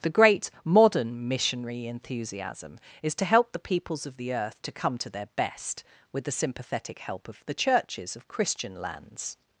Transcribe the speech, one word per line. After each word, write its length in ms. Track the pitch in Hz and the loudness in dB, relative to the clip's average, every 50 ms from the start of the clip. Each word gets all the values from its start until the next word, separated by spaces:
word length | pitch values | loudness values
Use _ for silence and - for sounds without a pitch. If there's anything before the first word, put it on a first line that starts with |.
| - | -2
The 60 | 165 | 2
great 400 | 156 - 220 220 208 - - - _ - _ | 6 8 8 8 8 4 -2 -10 _ -8 _
modern 600 | 160 175 214 226 214 - 156 117 113 120 120 120 | 6 8 8 8 8 6 2 -2 -2 -4 -4 -2
missionary 580 | 120 131 127 - - 131 123 120 120 120 120 120 | -2 -2 0 0 -2 -2 -4 -6 -6 -6 -6 -6
enthusiasm 920 | 117 120 117 - - 131 117 113 107 104 98 95 101 - - - 73 78 - - - - - - | -6 -6 -8 -6 -6 -6 -6 -4 -6 -6 -6 -8 -8 -8 -10 -14 -16 -16 -18 -20 -20 -16 -4 -4
is 100 | 156 - | -4 -2
to 100 | - 196 | -2 2
help 260 | 170 220 233 240 _ | 6 6 6 6 _
the 80 | - 170 | -4 -10
peoples 460 | _ - 190 175 _ - 165 143 - | _ -2 -2 -2 _ -4 -6 -6 -6
of 120 | 143 127 | -10 -10
the 160 | 131 123 123 127 | -8 -6 -4 -2
earth 260 | 120 104 110 - _ - | -2 -2 -4 -6 _ -12
to 80 | - | -12
come 260 | - - - 135 127 | -8 -2 -2 -2 -2
to 120 | 117 - 113 | -2 -6 -8
their 180 | - 101 104 - _ | -6 -8 -8 -6 _
best 480 | - 120 90 - - - - - - - _ - - _ _ | -2 -2 -2 -4 -10 -10 -10 -10 -10 -14 _ -20 -20 _ _
with 120 | - 139 127 | -8 -6 -4
the 80 | 143 | -4
sympathetic 680 | 135 - 156 139 123 - 127 - 131 113 - - - - | -2 -2 -2 -4 -4 -8 -8 -6 -6 -6 -6 -8 -14 -10
help 280 | - - 98 92 _ | -8 -8 -8 -8 _
of 160 | - 110 - _ | -14 -16 -12 _
the 80 | - 190 | -8 -4
churches 640 | - - 269 262 233 - - - - 90 - - | -2 2 4 4 2 2 0 -10 -10 -10 -10 -12
of 120 | 120 _ | -14 _
Christian 540 | _ - - 208 - - - - 104 95 95 | _ -2 -2 0 0 -2 -6 -8 -10 -8 -8
lands. 560 | 90 87 80 76 71 - - - - - - _ _ _ _ _ | -8 -8 -8 -10 -14 -18 -16 -12 -12 -12 -14 _ _ _ _ _